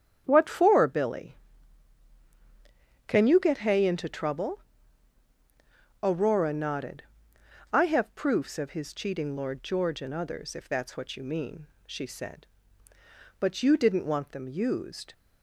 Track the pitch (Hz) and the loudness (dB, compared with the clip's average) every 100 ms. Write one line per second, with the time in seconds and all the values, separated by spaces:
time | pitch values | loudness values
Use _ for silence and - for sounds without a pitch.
0 | _ _ - 294 311 - 370 370 151 147 | _ _ 4 4 4 4 6 8 4 2
1 | 123 - - - - - _ _ _ _ | -2 -4 -14 -20 -20 -20 _ _ _ _
2 | _ - _ _ - - - _ _ _ | _ -20 _ _ -20 -20 -20 _ _ _
3 | - 208 220 359 339 277 214 196 190 175 | 2 4 6 6 4 0 0 2 2 0
4 | 170 - 151 147 220 403 _ _ _ _ | -6 -4 -4 -4 -6 -8 _ _ _ _
5 | _ _ _ _ _ _ _ _ _ _ | _ _ _ _ _ _ _ _ _ _
6 | 196 175 214 208 156 151 151 143 135 139 | -2 2 2 2 0 0 -4 -4 -8 -14
7 | - _ _ _ _ - - 247 330 294 | -20 _ _ _ _ -20 0 2 4 2
8 | 202 - 285 208 135 - 143 165 143 - | 0 -4 0 0 -2 -8 -6 -8 -8 -8
9 | 202 175 147 139 135 135 - 185 175 151 | -6 -4 -4 -4 -6 -8 -4 -2 -2 -4
10 | 131 156 170 - - - - 131 127 - | -8 -6 -6 -8 -10 -12 -4 -4 -4 -10
11 | 131 - 131 160 135 - 151 _ - - | -10 -10 -6 -6 -6 -10 -18 _ -16 -10
12 | 131 - 101 - _ _ _ _ _ _ | -10 -10 -12 -12 _ _ _ _ _ _
13 | - - - _ 190 - 254 302 226 185 | -20 -20 -20 _ -4 0 4 6 4 2
14 | - 147 139 135 131 147 247 147 - - | 0 -2 -4 -10 -8 -4 -2 -2 -6 -14
15 | - - _ _ | -18 -20 _ _